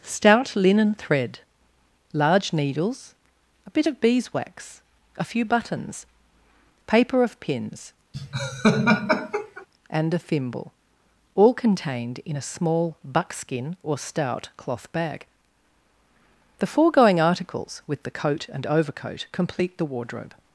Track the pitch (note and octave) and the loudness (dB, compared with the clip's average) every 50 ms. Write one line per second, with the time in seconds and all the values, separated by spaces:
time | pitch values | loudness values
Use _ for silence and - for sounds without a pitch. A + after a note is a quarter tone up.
0 | - - - - - G#3 G#3 A#3+ C4 - - G#3 F#3 F#3 G3 G#3+ A3 G#3 G#3+ - | -12 -10 -8 4 6 6 6 6 4 -2 0 4 4 6 6 6 4 2 0 -2
1 | - - D3+ C#3 B2 A2+ - - _ _ _ _ _ _ _ _ _ _ _ _ | 0 0 0 0 0 -2 -6 -14 _ _ _ _ _ _ _ _ _ _ _ _
2 | _ _ - D3+ D3 D3+ F3 G3+ F#3+ - - D#3 C#3+ C#3 C3 D3 E3+ G#3+ C4 - | _ _ -2 2 4 4 4 4 2 0 -2 0 0 0 -2 -2 -2 -2 -4 -6
3 | - - _ _ _ _ _ _ _ _ _ _ _ - _ D#4 D4+ E4 C4+ - | -14 -20 _ _ _ _ _ _ _ _ _ _ _ -4 _ 0 0 0 0 2
4 | - A#3 B3 B3+ G#3+ - - C3+ - - _ - - - - - _ _ _ _ | 2 2 2 2 0 -2 -6 -6 -6 -6 _ -20 -20 -20 -20 -20 _ _ _ _
5 | _ _ _ - E3+ - - A#3 A#3+ G#3 A#3 A#3 - - F3 - F#3 - - - | _ _ _ -10 -10 -4 -2 -4 0 0 0 -2 0 -4 -8 -8 -6 -10 -12 -14
6 | - _ _ _ _ _ _ _ _ _ _ _ _ _ _ _ _ - - A3+ | -18 _ _ _ _ _ _ _ _ _ _ _ _ _ _ _ _ 2 4 4
7 | B3 - - B3+ B3 A3 - _ - - C#3+ A#2 G#2+ G#2+ - - - - _ _ | 4 4 2 2 2 0 -2 _ -6 -6 -4 -4 -6 -8 -10 -14 -20 -20 _ _
8 | _ _ - - - - - - - - - - - G#3+ - A3 A3 A#3 A3 - | _ _ -16 -16 -14 -10 -8 -8 -8 -8 -10 2 2 4 4 4 4 2 2 2
9 | - - - - - - - G#4 - - _ - - _ _ _ _ _ - D#3 | 2 -2 -2 -2 -2 -6 -8 -8 -8 -10 _ -20 -20 _ _ _ _ _ -2 -2
10 | D#3 E3 F3 E3 - - E3+ D3 C3 B2 A#2+ - - - _ _ _ _ _ _ | 0 0 -2 -4 -2 -2 -4 -2 -2 -4 -6 -8 -10 -12 _ _ _ _ _ _
11 | _ _ _ _ _ _ _ G3 G3+ A#3+ B3 - - A3+ G3 - - D3+ C3 B2 | _ _ _ _ _ _ _ 6 6 6 6 4 2 2 2 2 -2 -6 -6 -6
12 | A#2+ A#2+ B2 - - - D3 C#3+ - - - - F3 D#3+ D#3+ E3 E3+ E3+ D#3 _ | -6 -8 -10 -10 -8 -8 -8 -6 -6 -10 -6 -2 -2 0 2 0 0 -2 -4 _
13 | - C#3 B2+ D#3+ - _ - - - - C3+ A#2+ B2 D3+ F3+ _ - D#3 D3 C3 | -18 -2 -2 -2 -2 _ -12 -14 -10 -8 -8 -6 -6 -8 -10 _ -6 -6 -6 -4
14 | - - - E3 D3 B2+ A#2 - - - _ - - - B2 A#2 - - - E3 | -6 -8 -4 -4 -2 -2 -4 -6 -8 -14 _ -14 -8 -8 -8 -8 -10 -8 -6 -6
15 | E3+ D#3+ C3 - - _ _ _ _ _ _ _ _ _ _ _ _ _ _ _ | -6 -6 -8 -12 -16 _ _ _ _ _ _ _ _ _ _ _ _ _ _ _
16 | _ _ _ _ _ _ _ _ _ _ _ _ G3+ - - D4 D#4 E4+ D#4 D4+ | _ _ _ _ _ _ _ _ _ _ _ _ -4 0 2 4 4 6 6 6
17 | B3 G#3+ F#3 E3+ D#3+ E3+ F3+ - F3 - - - - - - - _ - D3 - | 6 6 6 6 4 4 2 0 -4 -10 -8 -10 -10 -10 -14 -16 _ -8 -8 -6
18 | _ B2 _ - - D3+ C#3+ E3 - - - C#3 B2 - D3+ D#3+ D#3+ D3 - - | _ -12 _ -4 -2 -2 -2 -2 -6 -10 -10 -8 -4 0 2 2 0 0 -6 -10
19 | - A#2 - - - - - - F3+ - - - F3+ F3+ _ - E3+ D3 C3 A#2+ | -10 -10 -10 -10 -14 -8 -4 -4 -4 -2 -2 -4 -4 -4 _ -6 -6 -6 -4 -8
20 | A#2 A#2 A#2+ A2+ G#2+ - - _ _ _ | -8 -8 -10 -12 -12 -14 -18 _ _ _